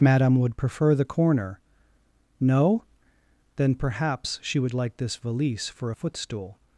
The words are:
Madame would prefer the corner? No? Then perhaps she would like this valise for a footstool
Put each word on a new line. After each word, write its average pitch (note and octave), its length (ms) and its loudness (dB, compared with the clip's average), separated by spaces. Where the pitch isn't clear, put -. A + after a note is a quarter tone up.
Madame C3 360 6
would B2 200 0
prefer D3+ 380 2
the C#3 100 0
corner? B2+ 540 -2
No? C#3+ 460 2
Then C3+ 180 2
perhaps C3+ 680 -4
she - 160 -4
would B2+ 160 0
like B2 240 -4
this A#2+ 200 -6
valise A#2+ 520 -4
for A#2+ 220 -8
a A2+ 40 -6
footstool G2+ 640 -10